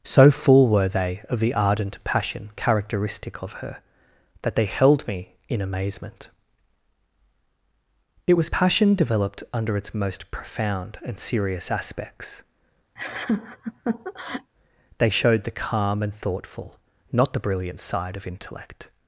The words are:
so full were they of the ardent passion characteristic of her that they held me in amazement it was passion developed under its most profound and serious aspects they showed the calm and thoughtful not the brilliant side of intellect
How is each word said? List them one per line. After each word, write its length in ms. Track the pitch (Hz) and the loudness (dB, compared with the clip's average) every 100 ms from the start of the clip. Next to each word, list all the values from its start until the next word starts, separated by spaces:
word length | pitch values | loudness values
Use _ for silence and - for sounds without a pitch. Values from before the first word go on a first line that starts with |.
so 280 | - - 139 | 4 8 8
full 360 | - - 135 127 | 8 6 8 8
were 200 | 104 95 | 4 2
they 340 | 95 92 90 - | 0 -2 -6 -6
of 100 | 113 | 0
the 140 | 113 | 0
ardent 460 | - 101 104 98 - | 2 2 2 -2 -6
passion 480 | - - - - 104 | -4 -2 -2 -8 -12
characteristic 880 | - - 107 101 104 104 - - - | -4 0 0 0 -4 -2 -4 -8 -10
of 100 | 95 | -12
her 240 | - 123 - _ _ _ _ _ _ | -10 -12 -12 _ _ _ _ _ _
that 140 | 117 | -2
they 100 | - | 0
held 420 | 104 - 139 147 - | -2 4 6 6 0
me 280 | 95 87 _ _ | -8 -10 _ _
in 140 | 117 | -4
amazement 680 | 95 95 98 - 92 - - _ _ _ _ _ _ _ _ _ _ _ _ _ _ _ _ _ _ _ | -2 -2 -4 -6 -12 -16 -20 _ _ _ _ _ _ _ _ _ _ _ _ _ _ _ _ _ _ _
it 80 | - | 2
was 180 | 170 156 | 2 2
passion 480 | - 185 - 202 202 | 2 2 4 4 4
developed 480 | 123 110 98 - - | 2 2 0 -4 -8
under 240 | 117 110 104 | -4 -2 -2
its 160 | - | -4
most 360 | 107 98 - - | -4 -4 -6 -12
profound 680 | - - - 107 98 95 - | -12 -10 -4 -2 -2 -6 -10
and 160 | - 101 | -8 -4
serious 540 | - 113 98 90 - | -2 0 0 -2 -2
aspects 720 | 104 - - 104 _ - - _ _ _ _ _ - - - - 214 - - 226 _ 240 226 381 - - - _ _ _ _ _ _ | -2 -2 -6 -12 _ -14 -14 _ _ _ _ _ -14 -10 -8 -2 -4 -4 -14 -14 _ -6 -6 -8 -12 -10 -10 _ _ _ _ _ _
they 140 | 117 | 0
showed 340 | - 120 113 | 4 4 2
the 60 | 104 | 0
calm 520 | - - 110 101 104 | -8 -4 0 0 0
and 120 | 104 | -2
thoughtful 640 | 104 104 90 - - 67 - _ _ _ | -4 -4 -4 -8 -14 -14 -18 _ _ _
not 220 | 117 131 | 0 2
the 120 | - 104 | 0 -2
brilliant 340 | 95 90 82 | -2 -4 -4
side 360 | - 98 90 95 | -2 -2 -4 -8
of 100 | 92 | -10
intellect 640 | 90 - - - - - _ | -10 -10 -12 -16 -18 -20 _